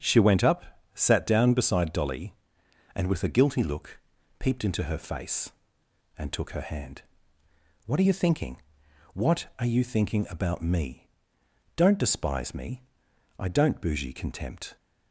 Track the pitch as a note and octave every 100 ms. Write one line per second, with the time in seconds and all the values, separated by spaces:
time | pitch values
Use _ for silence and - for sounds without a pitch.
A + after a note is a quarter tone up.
0 | - A#2 G#2 F#2+ B2+ E3+ - - _ -
1 | - A2 - G#2+ B2 A#2+ - F#2 E2 E2
2 | C#2+ C2 F#2+ _ _ _ _ _ _ -
3 | F2+ F#2 F2+ A#2+ C#3+ C3 E2 D2 - -
4 | _ _ _ _ C3+ B2+ G#2 - D2+ D#2
5 | - C2+ - - - _ _ _ _ _
6 | _ - D2+ - D2+ D2 C#2+ D#2 C2 C#2
7 | _ _ _ _ _ _ _ _ - C#3
8 | G3 F#3 F3 E3 B1 B1+ _ _ _ _
9 | - F#2+ B2 E3+ - - A#2+ A#2+ B2 A2
10 | G#2 A2 G2+ E2 F2+ F2 E2+ F2 C#2 -
11 | _ _ _ _ _ _ _ - F3+ G3+
12 | A#2 - D2+ C#2 B1 C#2+ C2 B2+ _ _
13 | _ _ _ - F#2 A2 D3+ - E2+ D2
14 | C2+ - D2 - C2+ - - - _ _
15 | _